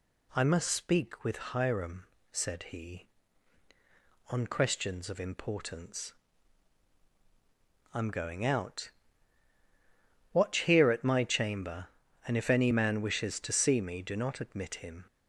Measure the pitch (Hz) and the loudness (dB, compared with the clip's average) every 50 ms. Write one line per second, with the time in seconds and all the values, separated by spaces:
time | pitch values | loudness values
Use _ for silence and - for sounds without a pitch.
0 | _ _ _ _ _ _ - 131 131 143 170 165 - - - - - - 170 175 | _ _ _ _ _ _ 0 2 4 4 4 4 2 0 -2 -4 2 2 2 2
1 | 123 - - - - 117 - - - - - 127 127 127 120 98 87 85 87 92 | 2 -2 -10 -4 -4 -4 -4 -4 -8 -4 0 0 2 2 2 0 -2 -4 -8 -12
2 | 92 _ _ _ _ _ - - - - 85 82 - - - 87 82 87 90 87 | -14 _ _ _ _ _ -6 -4 -4 -4 -6 -8 -10 -12 -12 -12 -12 -12 -14 -14
3 | - _ _ _ _ _ _ _ _ _ _ _ _ _ - _ _ _ _ _ | -16 _ _ _ _ _ _ _ _ _ _ _ _ _ -20 _ _ _ _ _
4 | _ _ _ _ _ - - 123 120 - - - 139 120 - - - 98 92 90 | _ _ _ _ _ -6 -4 -4 -4 -2 0 0 2 2 2 -2 -4 -6 -6 -6
5 | 87 - 95 - 92 92 90 - - - 104 98 - - - 82 87 - - - | -8 -8 -6 -6 -6 -6 -6 -6 -6 -6 -6 -6 -6 -10 -12 -12 -14 -12 -10 -10
6 | - - - _ _ _ _ _ _ _ _ _ _ _ _ _ _ _ _ _ | -10 -10 -14 _ _ _ _ _ _ _ _ _ _ _ _ _ _ _ _ _
7 | _ _ _ _ _ _ _ _ _ _ _ _ _ _ _ _ _ _ - 120 | _ _ _ _ _ _ _ _ _ _ _ _ _ _ _ _ _ _ -6 -4
8 | 113 107 95 95 82 82 85 90 110 131 143 120 92 - _ - - - _ _ | -4 -2 -2 -4 -4 -4 -6 -4 -2 0 0 0 -2 -6 _ -14 -14 -14 _ _
9 | _ _ _ _ _ _ _ _ _ _ _ _ _ _ _ _ _ _ _ _ | _ _ _ _ _ _ _ _ _ _ _ _ _ _ _ _ _ _ _ _
10 | _ _ _ _ _ _ - 170 208 - - - - - 170 165 151 123 117 - | _ _ _ _ _ _ 2 2 2 4 2 -2 4 6 8 8 8 8 6 2
11 | - 131 131 127 123 - - - 117 107 104 98 92 87 82 87 90 - _ _ | 2 2 2 2 2 0 0 0 0 -2 -2 -4 -4 -6 -8 -10 -12 -14 _ _
12 | _ _ _ _ - - 120 117 - - 127 123 127 123 113 113 110 107 107 107 | _ _ _ _ -4 -2 -2 0 4 4 4 6 6 4 4 4 2 2 0 0
13 | 104 104 - - - 101 - - - - - - - 147 135 120 98 90 87 92 | -2 -2 -2 -2 -4 -4 -6 -6 -6 -2 -2 2 2 4 2 2 0 -4 -6 -8
14 | 92 - 101 104 120 131 131 - 123 - - 101 90 - - - - 87 82 87 | -6 -6 -4 -2 -2 -4 -4 -6 -10 -8 -6 -8 -6 -6 -8 -10 -10 -12 -12 -14
15 | 92 _ _ _ _ | -18 _ _ _ _